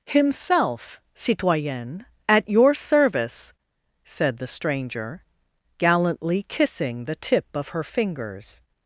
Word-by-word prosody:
"Himself, 290 +5 +1
citoyenne, 155 - -2 0.2
at 215 0 +5
your 245 +7 +6
service," 275 - +1 0.5
said 130 -6 -2
the 130 - -7
stranger, 130 0 -5 0.6
gallantly 175 +1 +2
kissing 130 - -2
the 155 - -5
tip - - 0
of 145 -1 -5
her 165 -2 -4
fingers. 120 - -5
170 Hz, 100 wpm, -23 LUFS, -, 0.6 s, your